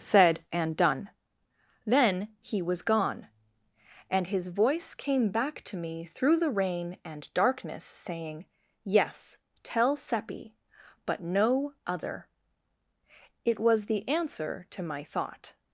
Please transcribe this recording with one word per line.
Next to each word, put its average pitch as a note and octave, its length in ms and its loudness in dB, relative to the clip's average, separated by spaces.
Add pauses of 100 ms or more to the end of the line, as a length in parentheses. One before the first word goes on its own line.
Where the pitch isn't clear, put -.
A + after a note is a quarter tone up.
Said F3 480 6
and D#3+ 240 0
done. D#3+ 360 0 (720)
Then G#3+ 440 2 (120)
he G3 220 -4
was F3 200 0
gone; G3 440 0 (800)
and F#3 180 0
his F#3 200 -2
voice A3+ 480 2
came B3+ 360 0
back B3+ 320 -4
to - 140 -8
me E3 280 -6
through D#4 320 2
the D#4+ 140 0
rain F3+ 520 -2
and D3+ 300 -12
darkness F#3 500 0
saying, D#3+ 640 -4 (400)
"Yes, - 540 2 (260)
tell C4 320 2
Seppi, - 580 -2 (500)
but - 160 -2
no A#3 540 0 (140)
other." - 400 -6 (1160)
It A3+ 140 0
was A3 280 2
the - 220 -2
answer C#4 600 -4
to - 140 -8
my D3 180 -6
thought. - 540 -8 (180)